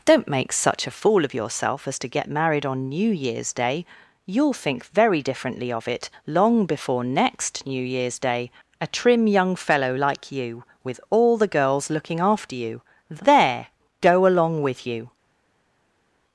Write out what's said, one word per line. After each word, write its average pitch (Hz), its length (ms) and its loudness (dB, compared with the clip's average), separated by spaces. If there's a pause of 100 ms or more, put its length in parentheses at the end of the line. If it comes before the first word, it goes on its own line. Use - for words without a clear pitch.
Don't 302 240 6
make 139 240 -2
such - 360 0
a 127 40 -10
fool 208 320 2
of 135 100 -4
yourself 117 540 -4
as 139 120 -8
to - 80 -8
get 147 220 -6
married 147 360 -2
on 131 240 -6
New 190 220 -2
Year's 120 420 -6
Day. 131 320 -4 (400)
You'll 262 280 0
think 135 320 -4
very 196 360 2
differently 127 500 -6
of 117 160 -6
it, 120 220 -8 (160)
long 208 400 2
before 135 380 -4
next 147 640 -4
New 131 160 -6
Year's 127 340 -6
Day: 123 320 -4 (300)
a 160 80 -6
trim 233 400 2
young 185 280 2
fellow 135 400 0
like 139 380 -2
you, 120 320 -8 (220)
with 127 240 -10
all 233 280 4
the 208 160 0
girls 139 360 2
looking 160 320 -4
after 202 340 0
you. 117 260 -8 (300)
There! 156 560 4 (340)
Go 185 240 6
along 165 380 4
with 131 240 -4
you! 117 240 -8 (1200)